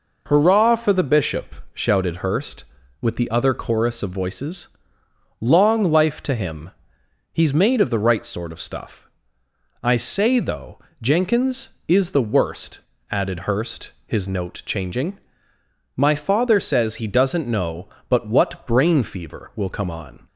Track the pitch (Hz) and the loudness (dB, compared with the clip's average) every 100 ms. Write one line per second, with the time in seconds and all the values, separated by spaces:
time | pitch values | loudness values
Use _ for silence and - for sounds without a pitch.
0 | _ _ - 147 156 196 226 226 220 185 | _ _ 2 4 6 4 4 2 2 0
1 | 143 151 - - - - - - - 101 | 2 2 2 -4 -6 -14 -14 -4 0 2
2 | 92 87 92 113 - - - - _ _ | 0 -2 -2 -2 -4 -12 -18 -20 _ _
3 | 117 - 120 117 131 127 - 110 117 - | -2 0 0 2 0 -2 -2 0 0 -2
4 | 95 92 92 - 143 185 - _ _ _ | -4 -2 -4 -4 -6 -8 -12 _ _ _
5 | _ _ _ _ 113 165 214 226 190 156 | _ _ _ _ 2 4 4 2 2 2
6 | 156 - - 117 90 80 80 _ _ _ | 2 -2 -4 -2 -4 -6 -14 _ _ _
7 | _ _ _ - 160 143 208 254 143 117 | _ _ _ 0 2 4 2 2 0 2
8 | 113 117 - 92 85 82 - 78 - - | 2 0 -2 -8 -8 -8 -8 -8 -12 -20
9 | _ _ _ _ _ _ _ _ 120 123 | _ _ _ _ _ _ _ _ 0 0
10 | - - 220 254 131 73 65 - - _ | 0 0 2 2 0 -6 -10 -18 -20 _
11 | 110 165 180 240 262 247 - _ - 190 | 0 0 2 0 0 -4 -8 _ 0 2
12 | 175 143 110 131 87 80 - - _ _ | 2 0 2 2 0 -4 -10 -12 _ _
13 | _ 104 98 87 98 101 117 - - _ | _ -4 -4 -4 -2 -2 -4 -8 -12 _
14 | _ 107 95 95 90 - - 104 92 107 | _ -4 -2 -4 -6 -10 -6 -4 -4 -2
15 | 160 190 _ _ _ _ _ _ _ - | -4 -6 _ _ _ _ _ _ _ 0
16 | 143 147 - 208 240 208 - 131 113 - | 2 2 0 0 4 2 2 0 0 -2
17 | 110 127 135 175 120 110 85 82 - - | 0 2 2 0 -2 -2 -2 -6 -12 -20
18 | _ 123 104 120 180 - - 117 160 160 | _ 0 4 2 2 -2 0 2 4 2
19 | 104 90 80 80 - - 95 - 92 82 | 0 -6 -10 -12 -12 -4 -4 -2 -4 -4
20 | 69 - - | -10 -16 -20